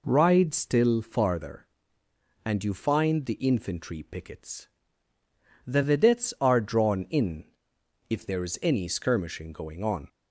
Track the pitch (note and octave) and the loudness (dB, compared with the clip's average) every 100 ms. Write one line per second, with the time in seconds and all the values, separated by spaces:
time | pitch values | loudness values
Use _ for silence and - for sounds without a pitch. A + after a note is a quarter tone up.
0 | - C3 E3+ F3+ F3 - - A#2+ A#2+ A#2 | 0 2 6 4 2 -2 0 2 4 2
1 | - - G2+ F2 D2 - _ _ _ _ | -2 0 0 0 -6 -16 _ _ _ _
2 | _ _ _ _ A2 G#2 G2+ F#2+ - D3 | _ _ _ _ -4 -2 -2 -4 0 2
3 | D#3+ D#3+ C3 - C3 B2 - F2+ - D#2+ | 2 0 -2 -2 0 0 -2 -8 -8 -12
4 | - F#2 - - - - - _ _ _ | -10 -12 -12 -18 -16 -18 -20 _ _ _
5 | _ _ _ _ _ _ - C#3 C#3 D3 | _ _ _ _ _ _ -2 0 2 4
6 | A3 A#3 - - C3 B2 G#2 A2+ G#2+ G2 | 4 4 -4 0 2 4 2 2 2 0
7 | F2+ D#3 G2+ D#2 - _ _ _ _ _ | -2 -2 -2 -4 -14 _ _ _ _ _
8 | _ A2 - F#2 F2+ - F3 A#2 F2 - | _ -6 -4 -4 -4 -4 -2 -2 -2 -4
9 | - A#2 E2+ - D#2+ D#2+ D#2 D#2+ G#2+ F2+ | -2 -2 -2 -10 -12 -10 -10 -6 -4 -4
10 | D2 _ _ | -8 _ _